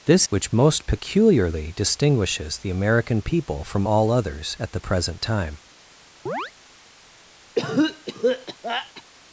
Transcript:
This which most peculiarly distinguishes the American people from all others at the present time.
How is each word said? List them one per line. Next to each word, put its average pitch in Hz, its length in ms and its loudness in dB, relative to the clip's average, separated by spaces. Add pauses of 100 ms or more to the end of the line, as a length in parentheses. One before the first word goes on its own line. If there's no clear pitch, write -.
This 175 200 6
which - 240 -2
most 135 320 4
peculiarly 98 880 2
distinguishes 104 840 0
the - 100 -8
American 104 540 0
people 78 420 -4
from 101 220 -2
all 107 260 2
others 90 480 -4
at - 140 -8
the 90 80 -4
present 87 400 -4
time. 90 400 -4 (3750)